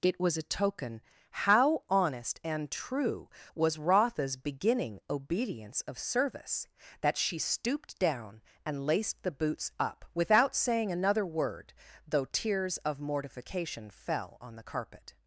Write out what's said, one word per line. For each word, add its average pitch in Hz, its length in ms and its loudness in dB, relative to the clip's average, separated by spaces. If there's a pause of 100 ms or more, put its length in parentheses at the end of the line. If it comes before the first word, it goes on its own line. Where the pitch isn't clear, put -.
It 185 180 2
was 175 160 2
a 160 60 -2
token 139 600 -2 (300)
how 262 580 4
honest 156 540 2
and 156 280 -2
true 226 580 -2 (240)
was 156 240 2
Rotha's 156 600 2
beginning 139 720 0
obedience 143 720 -4
of - 180 -10
service, - 680 -2 (340)
that 151 160 2
she - 200 -2
stooped - 640 -4
down 117 420 -2 (240)
and 139 220 -2
laced 185 360 0
the 185 80 0
boots 151 480 -2
up, - 260 -4 (100)
without 214 400 4
saying 226 360 0
another 196 340 2
word, 143 480 -4 (340)
though 143 180 2
tears 190 540 -2
of 147 220 -4
mortification 143 920 -6
fell 113 500 -4
on 117 140 -12
the 113 80 -14
carpet. - 540 -8 (100)